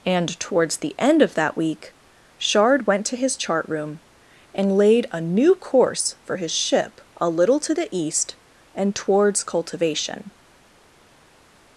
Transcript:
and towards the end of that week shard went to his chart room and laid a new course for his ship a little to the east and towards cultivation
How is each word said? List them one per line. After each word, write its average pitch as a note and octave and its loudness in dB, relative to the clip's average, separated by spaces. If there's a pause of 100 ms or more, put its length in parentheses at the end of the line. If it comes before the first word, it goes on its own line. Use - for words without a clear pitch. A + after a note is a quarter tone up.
and F3 -2
towards E3 -2
the - -8
end D4 4
of G3+ 2
that D#3 -2
week - -6 (400)
shard A3+ 2
went G3+ 0
to - -6
his B3+ -2
chart - -4
room D3+ -8 (500)
and G3 0
laid G#3+ 6
a E3 -6
new G3+ 2
course - 0
for - -6
his E3 -6
ship - -2 (160)
a F3 0
little F3+ 2
to D4+ -4
the E4+ -4
east D#3+ -4 (380)
and G3+ -2
towards G3+ 2
cultivation - -4 (1400)